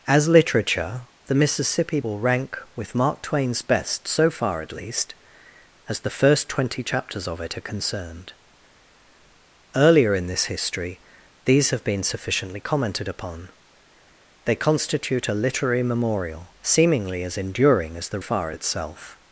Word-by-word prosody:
As 150 +3 +5
literature, 125 -6 +3 0.2
the 135 - 0
Mississippi 150 +2 +2
will 105 -2 -5
rank 125 +2 0 0.2
with 115 -2 -9
Mark 125 +5 0
Twain's 130 -5 -1
best - - -1
so 160 +1 +5
far, 90 - -3
at 80 - -12
least, - - -3 0.7
as - - -2
the - - -5
first 145 +1 +4
twenty 130 -2 -3
chapters 110 -7 -4
of 85 -1 -7
it 80 - -7
are - - -10
concerned. 90 -4 -6 1.4
Earlier 145 -7 +7
in 90 -2 -2
this 90 0 +1
history 90 0 -2 0.5
these 135 +1 +5
have 125 - -3
been 100 -5 -2
sufficiently 95 +3 -2
commented 130 - -3
upon. 90 0 -10 1.0
They - - +2
constitute 150 -4 0
a 105 - -1
literary 125 +2 0
memorial 100 -9 -3
seemingly 110 - +3
as 90 +2 -6
enduring 95 - +2
as 85 - -4
the - - -6
far - - -3
itself. - - -5
120 Hz, 140 wpm, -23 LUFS, 95-140 Hz, 1.4 s, Earlier